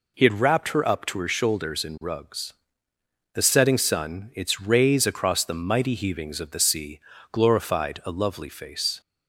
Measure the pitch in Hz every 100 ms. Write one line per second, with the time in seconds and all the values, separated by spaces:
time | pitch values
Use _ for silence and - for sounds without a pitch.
0 | _ - 127 101 131 156 - 151 120 101
1 | - 101 87 - 117 104 80 73 78 78
2 | 85 76 73 - - _ _ _ _ _
3 | _ _ _ - - 143 131 127 - 85
4 | 76 87 104 - 92 - 98 120 135 139
5 | 110 - 95 87 - 82 87 117 127 110
6 | 95 85 76 73 76 - - 80 73 73
7 | - - - 113 113 110 - 85 73 73
8 | - 87 101 87 73 - 71 73 - -
9 | _ _